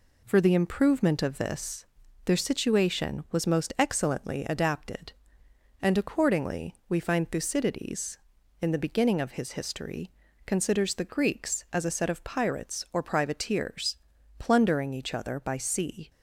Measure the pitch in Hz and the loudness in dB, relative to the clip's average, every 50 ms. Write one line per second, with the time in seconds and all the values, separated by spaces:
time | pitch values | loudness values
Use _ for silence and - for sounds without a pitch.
0 | _ _ _ _ _ - - 196 180 185 180 175 175 - - - 277 285 277 262 | _ _ _ _ _ 4 4 6 6 8 6 6 4 2 2 4 4 4 4 4
1 | - 170 156 - - 135 139 - - - - - - - - - - _ _ - | 4 2 4 2 0 -4 -2 -2 -4 -4 -4 -6 -6 -10 -10 -12 -14 _ _ -20
2 | - - - - - - 180 175 - - 277 - - 247 220 208 190 180 - - | -20 -20 -20 -6 0 0 0 2 2 -2 -2 0 2 2 4 4 4 4 2 -2
3 | - 73 - 147 - - - 165 - 170 165 165 160 - - - 277 294 - - | -4 -4 -4 -6 -6 -2 -2 0 2 2 2 2 0 -2 0 0 0 2 2 0
4 | - 151 139 - - - 143 143 - - 156 151 165 160 151 - - - - - | 0 0 0 -2 -4 -6 -6 -6 -4 -4 0 0 2 0 0 -2 -6 -12 -12 -12
5 | - - - _ _ - - - - - _ _ _ _ _ _ - 196 185 202 | -12 -16 -20 _ _ -20 -20 -20 -20 -20 _ _ _ _ _ _ 2 4 4 4
6 | 202 - - - 311 294 202 156 139 - - 80 82 175 - _ _ _ 185 170 | 0 0 2 4 4 4 4 2 0 -2 -6 -6 -8 -10 -12 _ _ _ -2 -2
7 | - - 170 170 165 - - 165 160 - - 285 269 185 - - - - - - | 0 2 2 0 0 0 -2 -2 -2 0 -2 0 0 0 -2 -4 -10 -8 -8 -8
8 | - - - _ _ _ _ _ _ _ _ _ - 165 160 151 160 147 - 220 | -8 -10 -10 _ _ _ _ _ _ _ _ _ -2 0 0 0 -2 -2 0 2
9 | 233 247 202 160 139 131 - - - - - - - - - - - - - - | 2 4 2 0 -2 -4 -6 -8 -8 -6 -8 -8 -8 -6 -8 -8 -10 -8 -8 -8
10 | 175 - _ _ _ _ _ _ - - 196 185 - - 208 202 196 196 - - | -10 -12 _ _ _ _ _ _ -4 -2 -2 0 2 2 2 2 0 0 -2 -6
11 | 175 - - 285 285 220 - - - - - - - _ - 175 165 165 - - | -6 -4 -2 0 0 0 0 -2 -8 -8 -8 -8 -8 _ -4 -2 -2 -2 -2 -2
12 | 170 165 170 - - - - 262 240 185 139 - - _ - - - _ - 175 | -2 -2 -2 -6 -8 -8 -4 -2 0 0 -2 -4 -6 _ -10 -10 -10 _ -6 -6
13 | 165 - - 156 147 139 151 _ - - 214 170 - - - - - - - _ | -4 0 0 0 0 0 -4 _ -4 -2 -2 -2 -2 -4 -8 -6 -6 -6 -6 _
14 | _ _ _ _ _ _ - - - - 233 240 233 190 160 143 139 139 135 131 | _ _ _ _ _ _ -16 -10 2 4 4 6 6 4 2 0 0 -4 -6 -6
15 | 131 - - 117 117 - 127 135 _ 135 131 135 - - - - 175 147 - 180 | -6 -6 -6 -6 -6 -6 -8 -6 _ -6 -6 -4 -4 -4 -4 -2 -4 -6 -8 -12
16 | 160 - _ _ | -18 -18 _ _